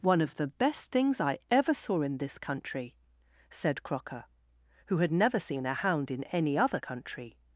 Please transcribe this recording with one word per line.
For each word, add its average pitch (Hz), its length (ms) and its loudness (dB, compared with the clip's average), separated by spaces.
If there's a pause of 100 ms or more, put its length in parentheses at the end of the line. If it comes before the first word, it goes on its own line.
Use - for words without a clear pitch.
"One 185 200 4
of 156 160 -2
the 147 100 0
best - 460 -2
things 262 280 2
I 143 200 0 (120)
ever 277 220 4
saw 180 300 0
in 139 160 -2
this 139 200 -6
country," 135 560 -6 (560)
said - 320 -2
Crocker, 131 440 -6 (600)
who 175 120 2
had 165 120 4
never 196 300 4
seen 131 260 -4
a 131 60 0
hound 151 360 0
in 131 220 -4
any 156 260 2
other 196 220 2
country. 123 640 -10 (160)